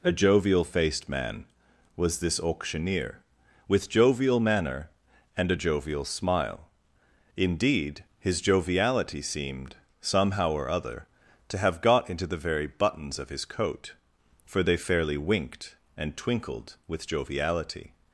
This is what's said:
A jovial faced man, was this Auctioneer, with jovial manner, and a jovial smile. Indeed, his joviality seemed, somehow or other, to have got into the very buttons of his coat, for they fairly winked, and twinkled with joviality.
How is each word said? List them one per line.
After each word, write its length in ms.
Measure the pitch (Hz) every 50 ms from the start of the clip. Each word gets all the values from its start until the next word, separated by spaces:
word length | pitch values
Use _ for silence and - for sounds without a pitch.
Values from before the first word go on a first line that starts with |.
| -
A 80 | 90
jovial 520 | 85 82 98 98 101 104 92 101 95 87 82
faced 440 | - - 87 82 78 69 - -
man, 380 | - 69 65 64 57 53 55 - _ _ _ _ _ _ _ _ _ _
was 240 | - 87 85 - -
this 200 | 87 82 - -
Auctioneer, 800 | 82 85 80 - - - - 78 80 95 98 87 62 - - - _ _ _ _ _ _ _ _ _
with 200 | - - - -
jovial 520 | - - 113 117 131 131 117 135 131 123 120
manner, 500 | 113 110 107 101 85 69 64 69 76 - _ _ _ _ _ _ _ _ _
and 140 | - 92 87
a 40 | 90
jovial 520 | 76 - 85 76 73 69 76 73 71 71
smile. 640 | - - - - 90 90 85 69 52 50 - - _ _ _ _ _ _ _ _ _ _ _ _ _ _
Indeed, 720 | - 95 90 87 78 110 139 143 98 73 71 71 - - _ _
his 220 | _ - 98 87 78
joviality 840 | - 101 95 95 85 90 90 90 85 80 90 117 82 - - 71
seemed, 540 | 71 - - 76 71 67 65 65 65 65 - - _ _ _ _
somehow 520 | - - - 95 98 98 95 98 90 80
or 180 | 78 73 69 64
other, 360 | 82 90 - 60 58 - - _ _ _ _ _ _ _ _ _
to 80 | -
have 240 | 95 101 95 85 82
got 280 | - 117 120 123 - -
into 160 | 92 85 92
the 120 | 80 90
very 280 | 80 76 85 80 76 76
buttons 540 | 73 - _ 101 101 - 80 76 71 - 71
of 80 | 67
his 160 | - 71 69 -
coat, 480 | _ - - 110 82 - - - - - _ _ _ _ _ _ _ _ _ _
for 180 | - - 98 87
they 140 | 90 87
fairly 400 | 82 - - 90 85 80 76 73
winked, 580 | 73 76 85 110 98 71 62 - - - - - _ _ _ _
and 180 | - 78 76 73
twinkled 640 | - - 123 120 113 - - 64 57 - - - _ _
with 180 | - 82 78 -
joviality. 880 | - 80 73 67 - 69 69 73 82 85 85 78 - - - - - _ _ _ _